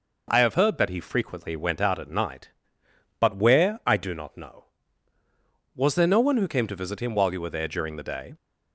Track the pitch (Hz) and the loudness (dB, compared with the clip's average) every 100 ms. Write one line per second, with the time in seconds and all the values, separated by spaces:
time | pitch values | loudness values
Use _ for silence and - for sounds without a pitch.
0 | _ _ - 120 120 160 214 160 104 90 | _ _ 0 2 4 4 0 0 -2 -2
1 | - 123 - 85 85 80 85 80 101 85 | -4 -4 -4 -8 -8 -4 -2 0 0 -2
2 | 71 98 95 67 - _ _ _ _ _ | -4 -4 -4 -8 -20 _ _ _ _ _
3 | _ _ 110 101 110 135 185 220 - 107 | _ _ 0 4 4 6 4 -2 -2 0
4 | 95 80 76 - 76 - _ _ _ _ | -2 -8 -10 -12 -16 -18 _ _ _ _
5 | _ _ _ _ _ _ _ 131 139 175 | _ _ _ _ _ _ _ -2 0 4
6 | 170 202 269 262 196 135 110 92 90 101 | 4 4 4 2 0 0 -2 -4 -6 -4
7 | 120 107 95 90 85 80 80 87 78 76 | -2 2 2 0 -4 -4 -4 -4 -6 -6
8 | 73 67 67 - _ _ _ | -8 -8 -10 -18 _ _ _